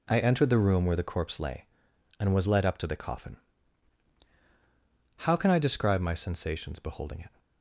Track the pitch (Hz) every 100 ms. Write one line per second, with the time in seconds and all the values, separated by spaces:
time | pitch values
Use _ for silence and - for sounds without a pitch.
0 | - 113 120 127 139 120 101 92 90 85
1 | 85 90 80 - 73 - _ _ _ _
2 | _ _ 101 95 95 101 95 - 80 78
3 | - - - - _ _ _ _ _ _
4 | _ _ _ _ _ _ _ _ _ _
5 | _ _ - 170 196 175 143 - 107 95
6 | 87 85 - 82 - 80 - - - -
7 | 73 82 82 _ _ _